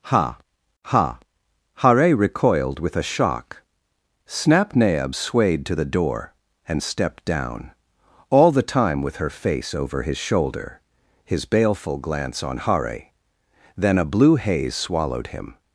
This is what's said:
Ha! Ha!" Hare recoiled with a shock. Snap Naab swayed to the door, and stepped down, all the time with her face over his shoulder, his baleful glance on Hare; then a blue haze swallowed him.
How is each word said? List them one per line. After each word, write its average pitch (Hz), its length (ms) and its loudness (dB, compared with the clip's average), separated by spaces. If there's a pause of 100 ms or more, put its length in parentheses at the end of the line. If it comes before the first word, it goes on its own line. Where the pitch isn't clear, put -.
Ha! 73 340 2 (460)
Ha!" 78 360 0 (560)
Hare 135 400 4
recoiled 87 640 0
with 85 160 -4
a 80 80 0
shock. - 600 -4 (640)
Snap 180 500 2
Naab 76 400 2
swayed 90 520 0
to 87 100 -4
the 80 120 -2
door, 69 480 -4 (340)
and 80 140 -2
stepped - 440 -6
down, 62 460 -6 (580)
all 151 220 6
the 135 100 2
time 82 400 0
with 69 160 -6
her 76 120 -4
face 71 440 -4
over 69 300 -4
his 69 140 -4
shoulder, - 600 -4 (440)
his 82 220 -4
baleful 104 520 0
glance 71 460 -6
on 67 140 -6
Hare; 64 520 -2 (680)
then 95 220 2
a 85 80 2
blue 123 300 6
haze 76 400 -2
swallowed 71 520 -4
him. 50 280 -14 (180)